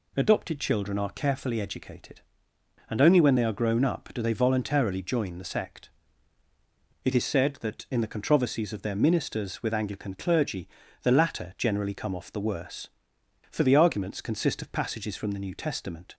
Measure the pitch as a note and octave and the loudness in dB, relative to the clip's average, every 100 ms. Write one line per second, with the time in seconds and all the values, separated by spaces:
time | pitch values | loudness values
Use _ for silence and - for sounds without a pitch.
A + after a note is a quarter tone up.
0 | _ - C3 G#3+ - D3+ - A2 G2+ G2+ | _ 0 4 2 2 -6 -2 -2 0 -2
1 | G2+ - C#3+ C3 C3+ A2+ G2+ - - D2+ | -4 -2 -2 -2 -2 -4 -4 -8 -12 -16
2 | - - _ _ _ _ _ _ _ A2+ | -18 -20 _ _ _ _ _ _ _ 4
3 | D3+ F#3+ D3 B2+ A2+ G2+ A#2 A2+ B2+ F#2 | 6 8 6 6 2 0 2 2 2 -2
4 | - - A2+ G#2+ B2+ C3 - D3 A#2 F#2+ | -8 -4 -2 2 2 2 0 0 2 -2
5 | F#2 B2 G2 F2 - A2 F#2 - - _ | -2 -2 -2 -6 -6 -6 -6 -14 -20 _
6 | _ _ _ _ _ _ _ _ _ _ | _ _ _ _ _ _ _ _ _ _
7 | C3+ B2+ - C#3 C#3 C#3 G#2+ - - B2 | 0 0 2 2 0 -2 -8 -8 -4 -2
8 | A2 A2 - D3 B2 - G#2 G#2 G#2+ G2 | -2 -4 2 2 2 -4 -6 -4 -4 2
9 | C#3+ F3 - A2+ G2+ - A2+ G#2+ G#2 G2 | 2 2 -2 -6 -6 -4 -2 -2 -2 -6
10 | G2+ F#2+ - E3 C#3 F#2 E2+ - - _ | -10 -6 0 2 2 -4 -10 -20 -20 _
11 | B2+ C3 E3 - F2 - A#2 G2+ G2+ G2+ | 2 4 2 -2 -12 -2 0 0 -2 -4
12 | G#2 F#2 - G#2+ G#2+ F2+ F2 - - _ | -6 -6 -6 -4 -2 -4 -8 -14 -16 _
13 | _ _ _ _ _ - C3 C#3 E3+ G#2 | _ _ _ _ _ 0 4 6 6 2
14 | F#2+ - - A2 C#3+ - - - C3+ - | -6 -6 -6 -2 -2 -2 -6 -4 -4 -6
15 | G#2+ - G#2 G2+ G2 F#2 D#3 - - E2 | -8 -4 -4 -4 -6 -6 -6 -6 -8 -10
16 | F2 | -12